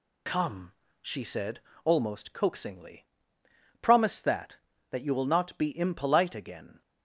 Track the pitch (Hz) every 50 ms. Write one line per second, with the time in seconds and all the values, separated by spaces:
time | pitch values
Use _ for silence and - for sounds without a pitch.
0 | _ _ _ _ _ - - 180 180 147 107 92 90 85 _ _ _ _ _ _
1 | - - - 143 117 - - 113 98 104 117 - _ - - - _ 156 170 151
2 | 117 107 104 - - - _ - 214 190 - - - 107 92 90 80 - - -
3 | _ _ _ _ _ _ _ _ _ _ _ _ _ _ _ _ - - 233 233
4 | 220 208 - - - 151 113 87 - - - _ _ _ _ _ _ _ - 127
5 | 131 147 135 131 131 135 160 175 180 - - _ 156 151 - 165 175 185 175 -
6 | 143 139 143 165 185 175 - 110 90 - 90 80 80 - 76 82 _ _ _ _